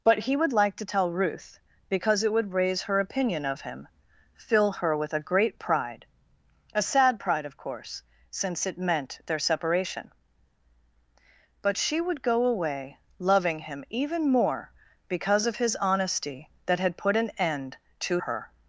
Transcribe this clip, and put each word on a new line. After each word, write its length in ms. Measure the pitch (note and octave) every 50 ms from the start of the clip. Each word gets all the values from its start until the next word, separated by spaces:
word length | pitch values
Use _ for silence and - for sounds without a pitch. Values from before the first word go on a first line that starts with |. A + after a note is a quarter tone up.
| _
But 140 | A3+ A3+
he 180 | A3+ G3+ A#3+ C#4
would 160 | C#4 D#4+ D4
like 260 | B3+ G#3+ G3+ G#3 -
to 80 | - G#3+
tell 260 | - - G3 F#3 F3
Ruth, 480 | E3+ F3+ F#3+ E3 - E3+ - - - - _ _ _ _ _
because 360 | _ G3 F#3 - A3 G#3+ G3+ G#3+
it 100 | G#3+ G#3+
would 200 | A3+ G#3+ G3+ F#3
raise 280 | F#3 F#3 F#3 F#3 F#3
her 180 | - - G3 G3
opinion 460 | G3 F#3+ - C4+ C4+ A#3 F3+ D3+ D3
of 160 | C#3 C3+ -
him; 260 | - B2+ B2+ C3+ C#3+ - _ _ _ _ _ _ _ _ _
fill 380 | - - - A3+ G#3+ G#3 G#3
her 260 | F#3+ - F#3 E3 D3+
with 160 | D3+ D3+ D3 -
a 60 | D3+
great 400 | D3 - F3+ F#3+ G#3+ - - _
pride. 480 | - - E3 D3 B2+ A#2+ A#2 - - _ _ _ _ _ _ _ _ _ _ _ _ _ -
A 80 | G#3
sad 380 | G3+ - - C4+ C4 B3+ A#3+ G3+
pride, 260 | - F#3+ E3 D3+ C#3+
of 100 | C#3+ -
course, 460 | - - C#3+ B2+ A2 - - - - _ _ _ _ _ _
since 340 | - - - F#3 F3 - -
it 140 | F#3+ - E3+
meant 400 | F#3 F3+ E3+ D3+ C3+ - - - -
their 100 | - E3
separation. 760 | D3+ - - E3 D#3 - D#3+ E3+ F3+ F#3+ - - - - - _ _ _ _ _ _ _ _ _ _ _ _ _ _ _ _ _ _ _ _ _ _ _ _ _ _ _ _ _ _
But 160 | - G3+ G3
she 240 | - - - D4 D#4+
would 220 | E4+ F4+ E4+ C4+ -
go 240 | B3 A#3 A#3 B3
away 500 | B3 A#3+ G3 E3+ D3+ C#3 C#3 C3+ C3+ - _ _ _ _ _
loving 400 | F3+ F#3 G3 G3 F3 F3 D#3+ D#3
him 260 | D3 D#3+ C#3+ C#3+ C3+ _
even 400 | G#3 A#3+ C#4+ D4 E4 E4+ D#4 C#4+
more 400 | B3+ B3 G#3+ D#3+ C3+ A2+ - - _ - _ _ _ _ _
because 380 | _ F3+ E3+ - G3 G#3 G#3 G#3
of 120 | A#3+ G#3+
his 180 | - B3 A3+ G#3
honesty 720 | - G3 F#3+ F#3+ G3 F#3+ F#3 - - - D3 C3+ C3 D#3+ _ _ _ _
that 140 | - F3+ F3+
had 180 | F#3+ F3+ F3
put 180 | - - G3 G3+
an 140 | A3 A#3 A3 -
end 400 | - F#3 E3 D3+ C#3 C3+ C3 - - _ _ _ _
to 180 | - - F3 F3+
her. 320 | - - A#2+ G#2+ - - _ _ _